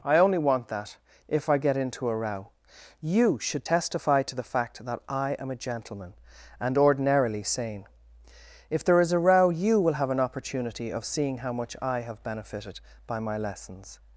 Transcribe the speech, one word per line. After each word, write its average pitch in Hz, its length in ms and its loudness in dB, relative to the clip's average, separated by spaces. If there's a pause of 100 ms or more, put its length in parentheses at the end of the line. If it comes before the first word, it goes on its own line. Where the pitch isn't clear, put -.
I 147 140 4
only 185 220 6
want 135 300 2
that, 104 280 -6 (300)
if 151 200 -2
I 147 120 4
get 139 180 0
into 131 320 -4
a 113 60 0
row, 104 340 -6 (520)
you 180 380 2
should - 280 -6
testify 151 600 0
to 135 120 -8
the 123 80 -6
fact 120 400 -6
that 120 240 -6
I 135 320 -4
am 135 100 -8
a 127 60 -6
gentleman, 113 580 -8 (460)
and 127 180 0
ordinarily 139 640 4
sane. 107 420 -6 (840)
If 156 140 -2
there 175 160 6
is 170 120 4
a 175 60 2
row 185 320 6
you 202 300 2
will 165 140 2
have 139 160 -2
an 131 100 0
opportunity 120 720 -4
of 113 120 -6
seeing 139 340 -2
how 123 140 -6
much 120 300 -6
I 127 180 -2
have 117 220 -10
benefited 107 580 -8 (260)
by 113 120 -4
my 110 200 -4
lessons." 95 600 -8 (200)